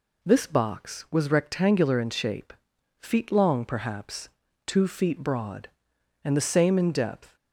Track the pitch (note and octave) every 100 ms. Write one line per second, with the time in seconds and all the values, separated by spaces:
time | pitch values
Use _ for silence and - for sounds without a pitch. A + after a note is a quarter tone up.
0 | _ _ E3+ C4 - C#3 A2 F#2+ - -
1 | - D#3+ C#3+ D3 - - F#3+ G3+ D3 B2
2 | A#2 - A#2 G2+ _ - _ _ _ _
3 | - A3+ A3+ G#3 F#3+ B2+ A#2 A#2 A#2+ G#2
4 | - - - _ _ _ - G3 F#3+ -
5 | F3+ D#3 C#3+ B2+ G#2+ G2+ - _ _ _
6 | _ _ D3+ C#3+ - F3+ F3 F#3 F3 C#3
7 | A2 - - _ _